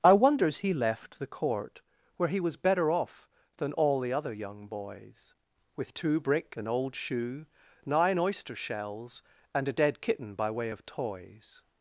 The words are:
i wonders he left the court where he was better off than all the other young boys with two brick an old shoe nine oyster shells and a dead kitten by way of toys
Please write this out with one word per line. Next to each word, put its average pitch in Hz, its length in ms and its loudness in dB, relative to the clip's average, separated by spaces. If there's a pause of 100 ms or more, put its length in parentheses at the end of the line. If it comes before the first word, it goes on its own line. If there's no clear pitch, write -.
i 180 100 12
wonders 208 460 6
he 196 140 0
left 117 460 -2
the 139 80 -8
court 107 540 -4 (360)
where 170 120 0
he 190 100 -2
was 170 180 -2
better 185 320 2
off - 380 -2 (300)
than 147 160 -4
all 147 260 4
the 123 140 -2
other 143 200 -4
young 104 340 -10
boys 101 680 -12 (400)
with - 180 -6
two 156 260 0
brick 143 360 0
an 110 120 -6
old 127 280 -2
shoe 127 500 -6 (400)
nine 170 320 2
oyster 175 380 -2
shells 107 680 -8 (320)
and 135 140 0
a 131 60 -2
dead 147 280 2
kitten 110 340 -2
by 107 160 -2
way 113 200 -4
of 107 160 -10
toys 101 760 -8 (180)